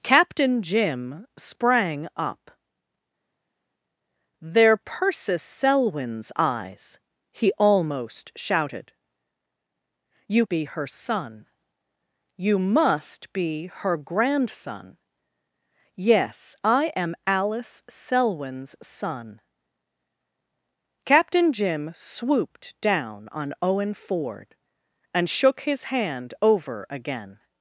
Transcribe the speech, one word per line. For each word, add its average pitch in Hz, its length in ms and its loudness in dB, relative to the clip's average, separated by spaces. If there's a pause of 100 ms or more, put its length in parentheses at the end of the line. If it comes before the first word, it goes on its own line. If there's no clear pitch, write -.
Captain 254 600 4
Jim 160 640 -2 (100)
sprang 185 680 0 (100)
up. - 320 -6 (1900)
"They're 220 360 6
Persis - 680 -2
Selwyn's 151 960 0
eyes," 113 640 -2 (320)
he 226 260 2
almost 160 760 2
shouted. 151 560 -2 (1400)
"You 226 220 4
be 160 160 0
her 143 220 -6
son 120 600 -6 (920)
you 196 200 2
must 190 760 0
be 160 320 -4
her" 180 320 -2 (160)
"Grandson; 190 840 -2 (960)
yes, 185 680 2
I 262 320 2
am 170 200 -2 (120)
Alice 208 640 -2
Selwyn's 143 960 -2
son." 117 580 -8 (1700)
Captain 339 440 4
Jim 170 440 -2
swooped - 840 -4
down 113 480 -2
on 143 340 -8
Owen 202 320 0
Ford 120 600 -6 (600)
and 175 120 2
shook - 340 4
his 285 240 -4
hand 147 580 -4
over 147 480 2
again. 120 480 -8 (220)